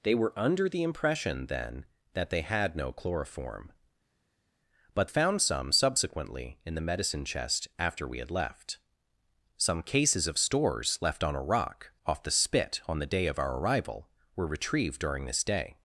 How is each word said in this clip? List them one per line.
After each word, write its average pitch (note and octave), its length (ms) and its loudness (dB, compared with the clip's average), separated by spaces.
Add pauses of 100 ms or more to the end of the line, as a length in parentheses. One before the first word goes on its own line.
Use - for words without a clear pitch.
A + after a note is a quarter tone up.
They G#2+ 120 6
were A2+ 200 2
under F3 320 2
the F3 160 0
impression D3+ 640 0
then A#1+ 380 -4 (280)
that F2+ 160 -2
they E2+ 120 2
had G2+ 340 0
no C2+ 160 -2
chloroform, B1+ 800 -4 (1200)
but G2 160 2
found F#3 360 2
some C2+ 300 0
subsequently C2+ 960 0
in E2 100 -4
the D#2+ 60 -2
medicine E2+ 440 -2
chest - 420 -4 (120)
after E2 280 -2
we B1 120 -6
had B1 120 -8
left. - 460 -4 (800)
Some E2 260 0
cases C3+ 440 2
of D#2+ 100 -2
stores F#2+ 640 2
left E2 220 0
on D2 120 2
a C2+ 80 -2
rock F2+ 480 0 (140)
off - 180 0
the - 80 -2
spit - 560 2
on D#2 120 0
the D2 60 0
day F#2 200 0
of C#2+ 140 0
our C2+ 180 0
arrival E2+ 520 -2 (260)
were F2+ 120 0
retrieved D#2 520 0
during C#2 260 -2
this B1+ 180 -2
day. - 360 -2 (160)